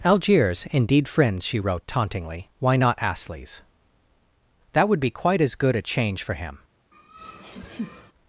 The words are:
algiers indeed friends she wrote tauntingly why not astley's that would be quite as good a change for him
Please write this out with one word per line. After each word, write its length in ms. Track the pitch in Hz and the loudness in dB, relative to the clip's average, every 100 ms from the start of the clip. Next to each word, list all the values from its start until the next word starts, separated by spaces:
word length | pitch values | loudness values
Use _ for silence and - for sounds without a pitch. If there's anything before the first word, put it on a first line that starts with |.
algiers 600 | 175 196 185 196 104 87 - | 4 4 6 4 4 0 -2
indeed 360 | 143 110 143 139 | 0 4 4 4
friends 380 | - 127 92 | 2 2 2
she 140 | - 117 | -4 -2
wrote 300 | 98 87 - | -2 -4 -4
tauntingly 640 | 131 104 98 80 85 - _ | -4 -2 -4 -8 -12 -14 _
why 180 | 131 131 | 0 4
not 200 | 123 113 | 2 0
astley's 640 | 104 90 - 78 64 - _ _ _ _ _ _ _ _ _ _ _ | -4 -2 -6 -8 -12 -14 _ _ _ _ _ _ _ _ _ _ _
that 140 | 156 208 | 0 2
would 140 | 185 | 2
be 100 | 131 | 0
quite 300 | - 175 190 | -2 -2 2
as 140 | 139 | 0
good 220 | - 131 | 2 0
a 60 | 120 | 0
change 420 | - - 110 95 | -2 -2 -2 -4
for 120 | - | -6
him 240 | 78 82 69 _ _ _ _ _ - - 1077 - - - - 202 - - _ | -8 -8 -14 _ _ _ _ _ -20 -20 -20 -20 -18 -16 -12 -12 -12 -20 _